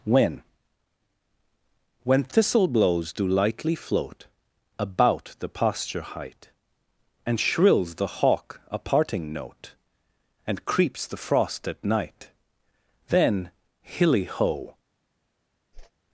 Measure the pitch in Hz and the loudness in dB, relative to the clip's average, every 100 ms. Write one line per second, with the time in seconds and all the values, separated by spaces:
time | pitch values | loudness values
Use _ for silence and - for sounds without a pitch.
0 | - 131 104 69 _ _ _ _ _ _ | 4 4 4 -2 _ _ _ _ _ _
1 | _ _ _ _ _ _ _ _ _ _ | _ _ _ _ _ _ _ _ _ _
2 | 123 135 135 - 208 233 185 117 95 87 | 2 2 4 2 4 2 4 4 4 2
3 | 82 - 95 95 104 - 160 165 - 95 | -2 -4 0 2 2 -2 -4 -4 -2 -2
4 | 69 - - _ _ _ _ - 101 92 | -2 -12 -20 _ _ _ _ -8 -6 2
5 | 123 110 - - 90 - 110 101 - 85 | 2 2 -6 -10 -10 -2 -2 -2 -8 -8
6 | - 80 69 _ - _ _ _ _ _ | -8 -12 -12 _ -20 _ _ _ _ _
7 | _ _ - 117 - - 196 127 85 85 | _ _ -4 -2 -2 4 4 4 0 -4
8 | 98 - 135 95 _ - _ 107 - 139 | -6 0 2 2 _ -20 _ -10 0 0
9 | 156 98 78 76 62 _ - _ _ _ | 0 -4 -6 -8 -10 _ -20 _ _ _
10 | _ _ _ _ - 101 - - 170 - | _ _ _ _ -6 -6 -2 0 0 -2
11 | - - - 139 95 - 92 80 98 110 | -12 -10 0 0 0 -4 -8 -6 -2 -2
12 | 87 _ - _ _ _ _ _ _ _ | -2 _ -20 _ _ _ _ _ _ _
13 | _ 180 147 101 87 _ _ _ - - | _ 2 2 0 -4 _ _ _ -18 0
14 | 175 117 90 - 98 73 62 _ _ _ | 2 2 0 -2 -2 -2 -8 _ _ _
15 | _ _ _ _ _ _ _ - - _ | _ _ _ _ _ _ _ -20 -20 _
16 | _ | _